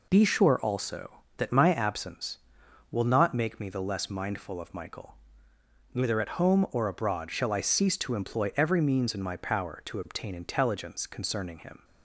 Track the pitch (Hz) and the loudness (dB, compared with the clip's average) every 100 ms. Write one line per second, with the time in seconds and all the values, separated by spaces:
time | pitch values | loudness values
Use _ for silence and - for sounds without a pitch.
0 | _ 190 208 - 175 127 110 101 - 87 | _ 6 6 6 4 4 0 -2 -6 -10
1 | 95 - _ - 117 127 165 139 107 - | -12 -18 _ -6 0 4 4 4 -2 -2
2 | 92 92 - - _ - - - _ 120 | -12 -10 -12 -12 _ -20 -20 -20 _ 0
3 | 120 131 135 120 113 - 101 95 95 95 | 4 4 4 2 -4 -4 -8 -6 -4 -4
4 | - 98 98 101 - 90 85 90 82 - | -4 -6 -4 -6 -6 -10 -8 -10 -12 -14
5 | - - - - - _ _ _ _ 123 | -16 -20 -20 -20 -20 _ _ _ _ -2
6 | 127 110 107 - 180 196 190 123 107 92 | 0 0 -2 2 4 4 2 0 -2 0
7 | 107 87 80 - 117 104 - - 202 - | -2 -2 -4 -4 0 0 0 2 2 0
8 | - 113 98 117 101 - 156 180 147 131 | -2 -2 -2 -2 0 0 2 4 4 2
9 | 120 101 95 90 - 107 85 - - 104 | 2 -2 -4 -6 -2 -2 -2 -8 -8 -8
10 | 90 - 107 87 85 - 127 101 85 - | -8 -8 -8 -8 -6 0 0 0 -6 -10
11 | - - 95 107 90 80 - - _ _ | -10 -8 -4 -4 -6 -10 -16 -18 _ _